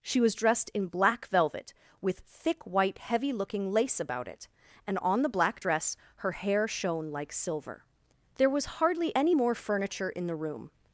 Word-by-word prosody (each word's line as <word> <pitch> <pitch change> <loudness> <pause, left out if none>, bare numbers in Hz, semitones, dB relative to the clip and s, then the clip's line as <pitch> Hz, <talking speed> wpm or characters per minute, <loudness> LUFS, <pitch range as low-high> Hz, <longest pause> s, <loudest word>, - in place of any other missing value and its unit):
She 255 - +1
was 225 -3 +5
dressed 225 +1 +3
in 200 -3 -1
black 195 +7 +3
velvet 170 -5 +1 0.3
with 185 -1 -1
thick 330 0 -4
white 195 +1 +2
heavy 240 +4 -1
looking 200 -3 -3
lace 225 +5 +2
about - - -4
it; - - -13 0.4
and 195 -2 -1
on 185 +6 +2
the 305 - +2
black 175 -7 +1
dress 160 -3 0 0.2
her 190 - -2
hair 205 +4 0
shone 165 -7 -3
like 145 0 -7
silver. 155 -5 -5 0.5
There 265 0 +5
was 285 +3 -2
hardly 330 0 +2
any 310 +7 +5
more 240 -6 +4
furniture 195 -3 -2
in 175 0 -5
the 170 - -3
room 155 -1 -7
200 Hz, 180 wpm, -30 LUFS, 180-240 Hz, 0.5 s, was